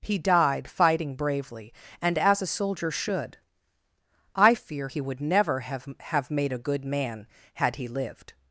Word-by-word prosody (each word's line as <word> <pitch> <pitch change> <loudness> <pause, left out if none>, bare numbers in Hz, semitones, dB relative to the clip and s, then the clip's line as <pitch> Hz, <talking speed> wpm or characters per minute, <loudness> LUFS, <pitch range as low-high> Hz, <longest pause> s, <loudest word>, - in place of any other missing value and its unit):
He 210 -1 -2
died 170 -5 +3
fighting 160 -5 +2
bravely, 130 -6 -4 0.3
and 175 -1 +1
as 200 +5 +4
a 190 - -3
soldier 190 -1 -2
should. - - -3 1.0
I 215 +4 +8
fear 145 -11 -7
he 135 +2 -5
would 135 0 -6
never 160 -3 +2
have 130 +1 -8
have 145 -5 -2
made 145 -2 -1
a 125 - -4
good 140 +2 -3
man 130 -6 -4 0.3
had - - 0
he 130 -4 -6
lived." 130 +1 -7
145 Hz, 160 wpm, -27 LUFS, 135-170 Hz, 1.0 s, I